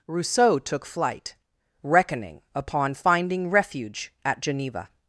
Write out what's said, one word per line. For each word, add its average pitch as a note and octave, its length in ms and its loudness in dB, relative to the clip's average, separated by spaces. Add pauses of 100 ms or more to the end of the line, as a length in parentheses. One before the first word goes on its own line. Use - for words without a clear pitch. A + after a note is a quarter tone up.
Rousseau F3 520 2
took - 260 -8
flight, - 500 -6 (480)
reckoning C#3 580 0 (120)
upon C#3 400 -2
finding F3+ 580 0
refuge C#3 640 -2 (120)
at C3+ 160 -4
Geneva. C3+ 500 -6 (180)